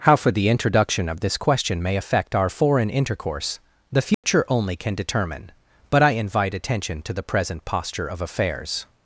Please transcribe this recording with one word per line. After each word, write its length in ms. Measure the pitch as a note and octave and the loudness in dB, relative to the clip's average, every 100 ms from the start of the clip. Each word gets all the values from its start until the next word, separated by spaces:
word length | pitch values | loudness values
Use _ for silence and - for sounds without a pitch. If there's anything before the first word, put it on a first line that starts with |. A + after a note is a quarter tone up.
How 100 | - | 6
for 160 | C#3+ B2 | 6 4
the 180 | G2+ G2 | 2 2
introduction 580 | A#2 A2 G#2+ G#2+ - E2+ | 2 4 2 2 0 -2
of 120 | E2 | -2
this 180 | G2 - | -4 0
question 420 | - C3 - E2+ | 0 0 0 -2
may 160 | F2+ | 0
affect 380 | G2 - A2+ - | -2 0 -2 0
our 160 | G#2 F#2 | 0 0
foreign 400 | - D3+ C3+ G#2+ | 2 2 4 2
intercourse, 680 | C3+ C3+ G#2+ - D2+ - - _ _ _ | 0 -2 -4 -6 -6 -6 -8 _ _ _
the 100 | C3+ | -2
future 440 | - - - E3+ - | 0 -2 2 0 2
only 280 | B2 G2 | 0 0
can 200 | F2 A2 | -2 -4
determine; 560 | G2 F#2+ A2+ F2 D2 F#2+ _ _ _ _ | -4 -2 -2 -2 -6 -14 _ _ _ _
but 100 | C#3+ | 4
I 120 | D3 | 4
invite 420 | A2+ G#2 A2 G2 | 2 -2 0 0
attention 480 | F#2+ - A2+ - D#2+ | -2 -4 -4 -4 -8
to 100 | - | -6
the 80 | F#2+ | -8
present 440 | - G#2 F2+ E2 | -2 -2 -2 -6
posture 420 | - F#2 - - D2+ | -4 -4 -4 -6 -6
of 120 | F2 | -4
affairs. 680 | F2 - F#2+ C#2 - - - _ | -6 -2 -2 -2 -8 -8 -10 _